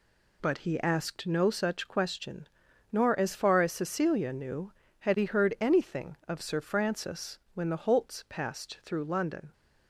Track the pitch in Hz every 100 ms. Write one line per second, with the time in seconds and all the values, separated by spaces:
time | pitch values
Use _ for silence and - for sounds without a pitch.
0 | _ _ _ _ 160 139 170 156 170 165
1 | - - 180 165 190 - 175 - - -
2 | 185 - - - - _ _ _ _ 208
3 | 240 208 190 - 202 185 170 - 175 -
4 | 311 277 131 135 131 135 196 _ _ _
5 | 214 196 202 208 202 - 226 349 - 135
6 | - 147 - 170 - 151 - 202 214 214
7 | - 165 - - _ - 170 160 - 247
8 | - - - - 127 139 - - - 160
9 | 151 180 175 - 151 _ _ _